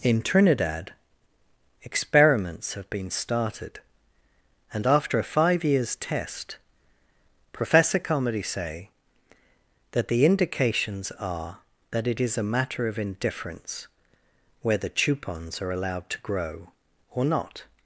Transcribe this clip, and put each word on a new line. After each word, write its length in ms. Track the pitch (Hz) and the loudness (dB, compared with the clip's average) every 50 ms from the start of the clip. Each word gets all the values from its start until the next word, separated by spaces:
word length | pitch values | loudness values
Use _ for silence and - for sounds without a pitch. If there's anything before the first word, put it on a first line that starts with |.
In 220 | - 127 113 113 - | 4 4 2 2 0
Trinidad, 680 | - - 190 202 185 143 - 87 80 78 82 92 - - _ _ _ _ _ _ _ _ _ _ _ _ _ _ _ _ _ - | 4 4 6 6 6 6 4 2 -2 -2 -6 -8 -12 -18 _ _ _ _ _ _ _ _ _ _ _ _ _ _ _ _ _ -16
experiments 880 | - - - - - - 147 147 156 139 110 92 87 82 - - - - | -6 -6 -6 -4 4 6 6 8 8 6 4 0 -4 -6 -8 -10 -10 -10
have 160 | 104 95 _ | -10 -8 _
been 220 | - 101 92 90 | -6 -6 -6 -6
started, 720 | - - - - 120 117 113 107 - - 87 - _ - _ _ _ _ _ _ _ _ _ _ _ _ _ _ _ _ _ _ - | -6 -8 -4 -2 0 0 0 -2 -4 -8 -12 -12 _ -18 _ _ _ _ _ _ _ _ _ _ _ _ _ _ _ _ _ _ -4
and 140 | 107 107 | 0 4
after 320 | 123 143 151 - - - 117 | 4 4 4 4 2 0 0
a 40 | - | 0
five 400 | - - 156 160 175 180 170 165 | 0 2 2 4 4 2 2 2
years' 320 | 151 143 131 120 - - | 2 2 2 0 -2 -6
test, 640 | _ - - 160 120 85 - - - - - - - _ _ _ _ _ _ _ _ _ _ _ _ _ _ _ _ _ _ - | _ -6 -4 -4 -4 -4 -6 -10 -12 -12 -14 -16 -20 _ _ _ _ _ _ _ _ _ _ _ _ _ _ _ _ _ _ -8
Professor 460 | - 117 - - 165 160 - - 180 | -8 -2 4 6 6 6 4 -2 -2
Carmody 420 | - - 160 139 127 123 113 107 | -2 -2 -2 0 0 -2 -2 -2
say 480 | 95 - - 101 87 80 78 85 101 - _ _ _ _ _ _ _ _ - _ _ _ _ _ _ _ _ _ _ _ | -4 -4 -6 -6 -6 -6 -6 -10 -12 -16 _ _ _ _ _ _ _ _ -20 _ _ _ _ _ _ _ _ _ _ _
that 160 | - 120 110 | -2 -2 0
the 180 | - 120 120 135 | 2 4 4 6
indications 840 | 170 196 180 - - - - 135 120 110 - - - 101 98 95 - - - | 6 6 4 2 -2 0 0 0 0 2 -2 -4 -4 -6 -8 -8 -10 -8 -6
are 400 | 107 92 87 82 82 82 90 - _ _ _ _ _ _ | -6 -4 -4 -4 -6 -8 -10 -14 _ _ _ _ _ _
that 160 | - 117 113 | -4 -2 -2
it 120 | 123 117 113 | -2 0 0
is 160 | 127 117 - | -2 -2 0
a 60 | 117 | -2
matter 460 | 104 104 113 127 131 - - - 120 | -2 0 0 0 -2 -2 -4 -4 -4
of 100 | 113 101 | -2 -2
indifference 880 | 110 104 101 95 - - 113 - - - 90 82 - _ - - - - - _ _ _ _ _ _ _ _ _ _ _ _ _ _ - | -2 -4 -4 -4 -2 -4 -4 -4 -4 -10 -10 -10 -10 _ -12 -12 -12 -14 -18 _ _ _ _ _ _ _ _ _ _ _ _ _ _ 0
whether 260 | 117 107 98 - 87 | 0 0 0 0 -2
"chupons" 720 | - - - - 143 139 - - 87 82 82 82 - - | -2 0 2 2 0 0 -2 -8 -8 -6 -8 -10 -8 -6
are 100 | 95 90 | -4 -4
allowed 380 | 92 90 95 95 92 90 87 _ | -2 -2 -2 -2 -4 -4 -6 _
to 80 | - - | -12 -10
grow 520 | - - 101 92 85 80 78 85 90 - _ _ _ _ _ _ _ _ | -4 -4 -2 -2 -2 -4 -6 -10 -14 -18 _ _ _ _ _ _ _ _
or 120 | - 123 127 | -2 0 0
not. 420 | 151 165 104 85 - - - - _ _ _ _ | 2 0 0 -2 -6 -12 -20 -20 _ _ _ _